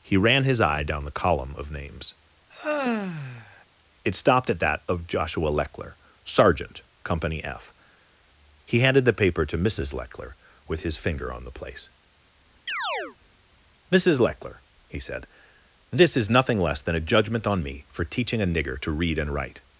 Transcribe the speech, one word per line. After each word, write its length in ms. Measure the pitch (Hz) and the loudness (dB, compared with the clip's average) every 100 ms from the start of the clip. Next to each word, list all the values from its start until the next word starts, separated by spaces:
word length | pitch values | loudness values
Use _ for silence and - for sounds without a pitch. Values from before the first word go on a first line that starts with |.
He 160 | - 98 | 2 2
ran 260 | 110 135 | 4 4
his 180 | 135 117 | 4 4
eye 220 | 82 73 | 2 2
down 220 | 76 76 | -2 -4
the 60 | 73 | -6
column 420 | - 92 76 67 - | -2 0 0 -2 -10
of 140 | 71 | -10
names. 440 | 73 71 - - - _ _ _ - 302 294 262 220 196 160 135 120 110 - _ _ _ _ | -10 -12 -12 -12 -12 _ _ _ -10 -4 -2 -2 -2 -4 -8 -10 -14 -18 -20 _ _ _ _
It 120 | - 92 | -4 2
stopped 340 | - 127 - | 4 4 2
at 100 | 90 | 0
that 220 | 78 76 - | 0 -2 -4
of 200 | 90 85 | -4 -2
Joshua 420 | - 80 - 78 | -4 -2 -2 0
Leckler, 480 | 76 73 - - - _ _ | 0 -2 -8 -16 -18 _ _
Sergeant, 580 | - - 117 87 - - _ _ | 2 6 6 4 -4 -14 _ _
Company 400 | - 82 80 78 | -4 -2 -2 -4
F. 300 | 71 60 - _ _ _ _ _ _ _ _ _ - | -8 -12 -16 _ _ _ _ _ _ _ _ _ -2
He 140 | 117 | 2
handed 260 | 131 135 123 | 6 6 4
the 80 | |
paper 320 | 107 98 85 78 | 4 2 2 -2
to 120 | 82 | 0
Missus 360 | 104 - 67 | 0 0 -2
Leckler 420 | 65 60 - - - _ _ - | -6 -12 -16 -18 -20 _ _ -10
with 160 | 80 | -6
his 140 | 85 78 | -4 -4
finger 340 | 95 69 62 | -4 -6 -8
on 120 | 60 | -10
the 80 | 62 | -14
place: 380 | - - - - _ _ _ _ _ _ _ - 1077 1017 - 523 392 _ _ _ _ _ _ _ | -14 -14 -14 -18 _ _ _ _ _ _ _ -10 -6 -6 -6 -8 -14 _ _ _ _ _ _ _
"Missus 300 | 185 180 139 | 2 4 2
Leckler," 420 | 95 67 62 - _ _ _ | 0 -2 -14 -16 _ _ _
he 120 | - | -10
said, 260 | - 64 - _ _ _ _ _ _ | -8 -8 -14 _ _ _ _ _ _
"this 260 | 123 170 135 | 4 4 4
is 120 | 104 | 4
nothing 320 | 123 131 110 | 4 4 0
less 220 | 82 71 | 0 0
than 120 | - | -2
a 60 | 82 | -2
judgment 460 | 80 110 104 113 107 | 2 2 2 -2 0
on 160 | 98 | -2
me 240 | 71 67 - | -4 -10 -12
for 140 | - | -8
teaching 380 | 85 - 117 113 | -4 -4 -2 0
a 40 | 92 | 0
nigger 320 | 82 67 65 | 0 -2 -6
to 120 | - | -4
read 260 | 76 85 78 | -2 0 0
and 140 | 73 | -2
write. 300 | 71 62 - _ | -4 -6 -12 _